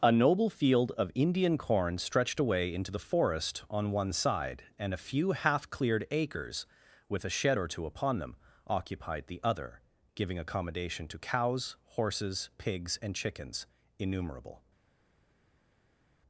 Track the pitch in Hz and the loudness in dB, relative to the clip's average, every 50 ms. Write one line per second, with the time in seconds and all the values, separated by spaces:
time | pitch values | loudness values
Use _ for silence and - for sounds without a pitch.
0 | - 117 117 117 120 143 180 190 226 208 - - 147 131 127 120 123 113 - - | 8 8 8 8 8 8 6 6 2 0 2 4 4 6 6 6 4 2 2 0
1 | 135 92 - 127 143 175 175 185 185 175 165 139 - - 113 98 90 87 87 87 | 0 0 2 2 2 2 2 2 4 4 2 2 2 2 4 4 4 2 0 -2
2 | - - - - - - - - 143 117 98 90 87 90 82 92 95 95 95 101 | -6 0 2 2 2 2 0 0 2 2 2 2 2 0 -2 -4 -4 -4 -6 -8
3 | - - - 170 151 101 82 80 - - - - - _ 107 104 104 104 101 101 | -4 -2 0 2 2 2 0 -2 -4 -6 -8 -10 -10 _ -4 -2 0 0 0 0
4 | 98 98 92 - - 143 107 85 69 65 64 - - - _ - 104 98 95 - | 0 0 -2 0 0 0 0 0 -2 -6 -8 -10 -16 -20 _ -6 -4 -4 -4 -4
5 | - - 131 139 175 190 165 - - 156 147 139 - - - - 139 117 113 107 | -6 -4 -2 0 0 0 -2 2 2 2 2 2 -2 -8 -4 0 2 2 2 2
6 | 104 - - 156 160 147 - 82 67 58 - - - _ - _ - - - - | 0 -2 -2 -2 -2 -2 -4 -8 -8 -8 -8 -10 -12 _ -20 _ -20 -20 -20 -20
7 | _ _ 104 92 - 95 - - - 139 135 107 90 82 - - 82 76 - - | _ _ -6 -4 -2 -4 -4 2 2 2 4 4 0 -2 -4 -6 -6 -6 -4 -2
8 | 139 139 127 95 73 64 - _ _ - _ _ _ - 107 92 - - 98 - | 0 0 0 0 -4 -8 -10 _ _ -20 _ _ _ -2 -2 -2 -2 -4 -10 -8
9 | - - 80 76 71 - 87 85 - 117 107 82 67 60 - - _ _ _ _ | -6 -6 -6 -6 -6 -8 -10 -2 -2 -2 -2 -2 -6 -12 -12 -18 _ _ _ _
10 | _ _ _ - 104 90 92 87 82 - - 101 90 85 80 90 87 85 - - | _ _ _ -4 -2 -2 -2 -4 -4 -4 -4 -2 -2 -2 -4 -4 -4 -4 -6 -8
11 | 82 78 82 85 - - - 127 120 123 127 131 - - - _ _ _ - - | -8 -10 -10 -12 -6 -2 0 0 0 0 -2 -2 -6 -8 -12 _ _ _ -4 -2
12 | 113 104 - - 104 98 95 - - - _ - - - 95 90 87 87 - - | -2 -2 -2 -4 -6 -4 -6 -6 -8 -10 _ -6 -4 -4 -4 -4 -4 -6 -6 -6
13 | - 104 92 - - 110 - - 73 64 58 - - _ _ _ _ _ _ - | -6 -6 -6 -4 -4 -6 -6 -6 -12 -10 -10 -12 -12 _ _ _ _ _ _ -4
14 | 104 95 95 92 90 82 67 64 65 - - - _ _ _ _ _ _ _ _ | -2 -2 0 -2 -2 -4 -6 -10 -12 -14 -16 -16 _ _ _ _ _ _ _ _
15 | _ _ _ _ _ _ _ _ _ _ _ _ _ _ _ _ _ _ _ _ | _ _ _ _ _ _ _ _ _ _ _ _ _ _ _ _ _ _ _ _
16 | _ _ _ _ _ | _ _ _ _ _